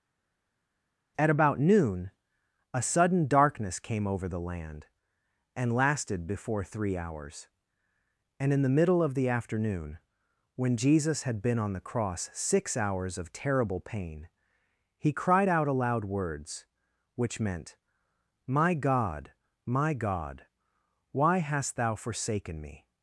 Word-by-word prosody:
At 155 +2 +4
about 150 -4 +4
noon, 130 - +4 0.6
a 130 - -1
sudden 175 +3 +4
darkness 140 -9 +3
came 105 -3 -4
over 95 -1 -3
the 90 -1 -6
land, 80 -3 -10 0.7
and 125 -2 -1
lasted 120 - +1
before 100 0 -4
three 100 +1 -4
hours. 80 -4 -10 0.9
And 135 +1 0
in 140 0 +3
the 130 0 +3
middle 175 +3 +5
of 155 -5 0
the 130 -2 +1
afternoon, 110 -9 -3 0.6
when 125 -1 +1
Jesus 150 +4 +3
had 120 -6 -4
been 120 +1 +1
on 105 -3 -2
the 95 - -6
cross 95 -3 -4
six 195 0 +1
hours 95 -3 -3
of 90 -1 -9
terrible 125 -9 -1
pain, 85 -6 -10 0.7
he 150 - +1
cried 185 +5 +4
out 160 -4 +3
aloud 120 -4 0
words 90 -7 -6 0.5
which 120 -1 -3
meant: 95 -8 -5 0.7
"My 155 +7 +3
God, 125 - -1 0.3
my 140 +6 +1
God, 90 - -5 0.6
why 160 +7 +4
hast 145 -5 -2
thou 115 -2 0
forsaken 100 -6 -5
me!" 75 -2 -17
115 Hz, 130 wpm, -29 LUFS, 95-140 Hz, 0.9 s, middle